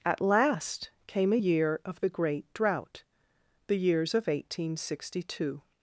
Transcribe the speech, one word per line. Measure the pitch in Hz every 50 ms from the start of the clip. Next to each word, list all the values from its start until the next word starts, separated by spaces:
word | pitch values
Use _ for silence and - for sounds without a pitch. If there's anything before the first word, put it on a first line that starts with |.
| _
At | 175 - -
last | 180 196 202 214 254 302 254 160 - - - - - - _ _ _
came | - - 202 190 196
a | 214
year | 247 208 185 165 160 160 156 156 - _
of | 190 170 -
the | - 190
great | - - 170 156 147 143 - _ _
drought, | - 220 208 185 139 87 _ - - _ _ _ _ _ _ _ _ _ _ _ _ _
the | - 202
years | 190 185 180 165 160 160 165 -
of | 226 220 -
eighteen | 147 143 - _ - - 165 160 160
sixty | 160 - - 156 - - - - 180 175
two. | - - - 165 143 139 143 _ _ _ _